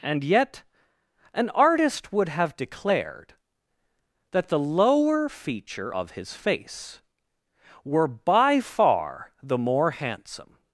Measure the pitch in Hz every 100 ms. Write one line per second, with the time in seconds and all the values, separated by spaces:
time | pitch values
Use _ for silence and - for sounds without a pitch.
0 | 147 147 139 214 269 - _ _ _ _
1 | _ _ _ - 247 - 294 330 311 -
2 | - 202 185 147 170 - 127 - 196 170
3 | 78 - - _ _ _ _ _ _ _
4 | _ _ _ 185 - 156 143 165 226 294
5 | 302 311 302 - - 110 - - 101 92
6 | 90 - 95 - 214 170 - - - -
7 | _ _ _ _ _ _ _ - 143 156
8 | 156 117 - 202 269 285 - - 185 95
9 | 76 65 - _ 135 123 120 131 160 -
10 | 135 107 - - - _ _